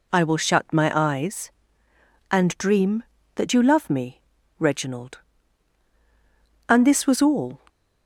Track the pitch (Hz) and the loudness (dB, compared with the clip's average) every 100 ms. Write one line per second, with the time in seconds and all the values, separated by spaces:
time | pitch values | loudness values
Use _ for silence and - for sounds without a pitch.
0 | _ 180 160 156 - 170 - 160 156 156 | _ -2 0 -2 0 -2 0 0 0 0
1 | 156 139 170 - - _ _ _ _ _ | -2 -4 -8 -10 -16 _ _ _ _ _
2 | _ _ _ 190 180 - 190 208 190 214 | _ _ _ 0 0 -2 0 0 0 -2
3 | - _ _ - - 247 247 311 - 139 | -8 _ _ -8 -2 2 4 2 0 -4
4 | 123 - _ _ _ _ 156 139 135 123 | -6 -14 _ _ _ _ -4 -2 -8 -12
5 | - - _ _ _ _ _ _ _ _ | -16 -20 _ _ _ _ _ _ _ _
6 | _ _ _ _ _ _ - 240 247 285 | _ _ _ _ _ _ 2 4 4 2
7 | - 254 285 262 127 - _ _ _ _ | 0 2 2 0 -6 -12 _ _ _ _